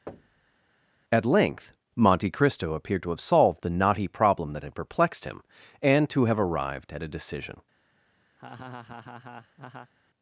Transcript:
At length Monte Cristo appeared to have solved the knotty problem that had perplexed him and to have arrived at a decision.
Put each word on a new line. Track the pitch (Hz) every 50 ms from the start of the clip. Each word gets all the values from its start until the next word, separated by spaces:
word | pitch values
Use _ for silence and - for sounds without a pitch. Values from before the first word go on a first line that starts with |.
| _ - - - _ _ _ _ _ _ _ _ _ _ _ _ _ _ _ _ _ _
At | 117 113 98
length | 117 160 214 139 80 69 - - - _ _ _ _ _
Monte | 120 113 98 92 87 - 95
Cristo | - - 143 143 - - 90 80 78
appeared | 78 _ - 101 90 -
to | 90
have | 85 78
solved | - - 175 160 131 101 82 _ -
the | 90
knotty | 85 90 98 101 101 107 101
problem | 87 - - 110 104 95 - 82 76 73
that | 73 73
had | 73 -
perplexed | - - _ - - 170 170 - - -
him | 135 - - _ _ _ - - - _ _
and | - 139 135 147 151 147
to | - 139 123
have | 113 113 107
arrived | 101 87 82 73 69 69 69 67 - -
at | 78 73 82
a |
decision. | 78 78 78 - - 76 71 69 - - - _ _ _ _ _ _ _ _ _ _ _ _ _ _ _ _ - 123 127 123 131 127 127 123 117 - 117 117 113 127 120 117 117 127 120 117 110 _ _ _ 135 127 117 127 123 _ _ _ _ _ _ _